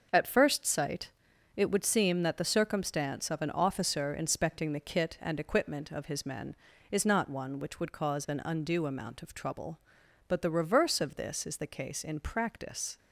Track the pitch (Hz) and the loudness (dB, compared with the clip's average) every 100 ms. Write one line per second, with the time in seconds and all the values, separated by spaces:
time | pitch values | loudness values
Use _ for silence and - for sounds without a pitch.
0 | _ 175 - 240 285 - - - 143 180 | _ 4 6 6 6 4 0 0 0 -4
1 | - _ _ _ _ - 202 202 - 233 | -10 _ _ _ _ 0 2 2 4 4
2 | 190 175 165 - 175 220 214 208 - 160 | 4 4 2 0 2 4 4 0 0 -2
3 | 143 135 - 156 147 - 185 - 180 165 | -2 -4 -4 -2 -2 2 2 2 0 0
4 | 143 147 160 - 160 - 156 147 - 180 | -2 -2 -2 2 0 0 -4 -4 -2 0
5 | 165 - - 151 151 214 - 147 - 147 | 0 -4 -4 -4 2 0 0 -8 -6 -8
6 | 143 143 139 123 135 - - - _ 202 | -6 -6 -6 -8 -8 -12 -18 -20 _ 0
7 | 214 196 - 135 131 139 147 - 170 - | 4 2 2 -6 -6 -6 -8 -6 -6 -2
8 | 151 143 - 143 - 160 151 170 151 135 | -2 0 -4 -6 -2 -4 0 0 0 -4
9 | 113 - 170 - 135 - - 160 _ _ | -8 -12 -14 -8 -6 -6 -8 -10 _ _
10 | _ _ _ 175 175 165 160 247 330 - | _ _ _ -2 2 0 4 4 4 2
11 | 147 - - - - - 151 - 135 139 | -2 -4 -6 -6 -6 -6 -8 -6 -6 -6
12 | 160 151 - 226 226 - - - - - | -6 -4 -4 -2 -4 -6 -10 -6 -8 -8
13 | _ | _